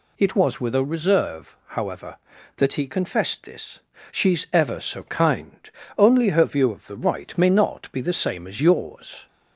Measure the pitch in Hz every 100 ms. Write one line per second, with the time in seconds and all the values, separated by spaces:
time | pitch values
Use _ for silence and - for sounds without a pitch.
0 | _ _ 196 208 151 - 123 127 139 160
1 | 165 190 92 80 - _ _ - 101 90
2 | 85 - _ - - - 135 - 135 180
3 | 180 233 - - - - - - _ _
4 | - - 190 170 - 175 139 90 - 107
5 | - - 165 107 78 _ - - - -
6 | 214 254 233 160 143 143 127 92 - 104
7 | 170 82 - - 185 196 202 - - -
8 | 139 170 131 90 90 107 156 160 80 76
9 | - - - _ _